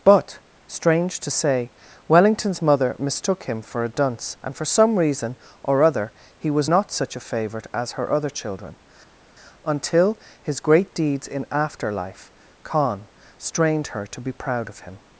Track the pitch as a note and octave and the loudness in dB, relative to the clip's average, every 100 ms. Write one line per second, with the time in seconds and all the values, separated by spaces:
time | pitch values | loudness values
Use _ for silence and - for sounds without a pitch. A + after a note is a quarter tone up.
0 | G3 G3+ - - _ _ - - E3+ D#3+ | 8 6 4 -18 _ _ -18 -2 2 2
1 | F3+ - - - D3+ C3 A#2+ _ - - | 0 -6 -6 -2 0 0 -2 _ -20 -20
2 | - E3 G3+ A3 G#3 F3+ D#3 C#3 B2+ - | 4 6 6 2 -2 0 2 4 2 -2
3 | C#3 - - F#3 - A2+ A2 A#2+ A#2 A2+ | -6 -4 -4 -4 -4 -8 -6 -4 -4 0
4 | C#3 A2+ - - - - D#3 - A3+ G#3 | 0 -2 -10 -10 -12 -8 -2 4 4 4
5 | D#3 C#3 A#2+ C3 - - - C3+ D#3+ B2+ | 0 0 -6 -8 -18 -10 0 4 4 2
6 | G#2+ _ - _ D#3 D3 C#3+ F3 G#3 - | -6 _ -20 _ -2 0 2 0 0 -6
7 | C3+ B2+ - A#2+ A2 A2 - A2 A#2+ - | -6 -6 -6 -4 -4 -8 -8 -6 -6 -6
8 | A#2+ D3 C#3+ - A2+ F#2+ F2 - _ - | -2 -2 -2 -6 -8 -8 -12 -16 _ -20
9 | - _ _ - - - D#3 D3 - E3 | -20 _ _ -20 -20 -10 -4 -4 0 2
10 | F#3+ A3 - - - C#3 - D#3+ G3 - | 2 0 -14 -12 -8 -4 4 4 4 -2
11 | D3+ C#3 - C#3 B2+ D3 D3+ - A2+ G#2 | -2 -2 -4 -8 -4 -2 -4 -4 -4 -4
12 | F#2 - - _ - _ - D#3 C3+ G2+ | -6 -12 -20 _ -20 _ -4 0 0 -2
13 | G#2+ _ - - - - D#3+ D#3 D3 G#2+ | -10 _ -20 -14 -8 0 0 0 -4 -8
14 | G2+ - B2 - - B2 G#2 - - F#2+ | -8 -8 -10 -8 -4 -4 -6 -14 -18 -20
15 | _ | _